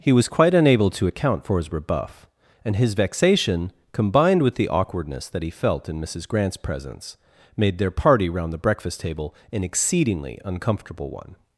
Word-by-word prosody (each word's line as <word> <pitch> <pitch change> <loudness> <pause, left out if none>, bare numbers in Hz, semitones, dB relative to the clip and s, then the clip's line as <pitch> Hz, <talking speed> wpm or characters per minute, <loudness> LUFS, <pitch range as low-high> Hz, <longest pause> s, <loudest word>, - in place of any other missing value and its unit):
He 145 - +3
was 120 -3 +6
quite 170 +2 +4
unable 130 - +6
to 95 - -2
account 90 - -1
for 95 - -1
his 85 0 -6
rebuff, 75 -2 -6 0.3
and 105 - -2
his 120 -2 +2
vexation, 100 - +2 0.2
combined 145 - +4
with 125 -3 +2
the 110 -4 -1
awkwardness 85 -8 -3
that 95 -3 -7
he 80 - -5
felt - - -3
in 80 - -7
Missus 85 +1 -8
Grant's 100 -3 -1
presence, 70 -8 -10 0.4
made 100 -5 +1
their 95 -3 0
party 95 0 +4
round 85 -2 -5
the 80 - -10
breakfast 95 -5 -1
table 80 -4 -7 0.2
an 95 - -4
exceedingly 95 - 0
uncomfortable 95 +2 -5
one. - - -15
95 Hz, 175 wpm, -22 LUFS, 85-120 Hz, 0.4 s, was